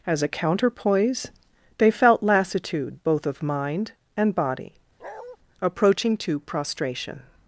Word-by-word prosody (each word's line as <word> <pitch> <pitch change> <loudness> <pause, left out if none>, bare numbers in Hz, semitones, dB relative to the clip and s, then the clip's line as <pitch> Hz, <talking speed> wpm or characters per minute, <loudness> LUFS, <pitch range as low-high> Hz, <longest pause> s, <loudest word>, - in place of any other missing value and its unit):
As 160 -4 0
a - - +2
counterpoise, 205 - 0 0.5
they 220 -1 +6
felt 235 -1 +5
lassitude 190 -6 0
both 155 -1 0
of 140 +2 -5
mind 145 +8 -3 0.3
and 210 -2 +1
body, 130 -7 -3 0.9
approaching 200 +4 +2
to 155 -7 -3
prostration. 145 -4 -6
180 Hz, 110 wpm, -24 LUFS, 150-210 Hz, 0.9 s, they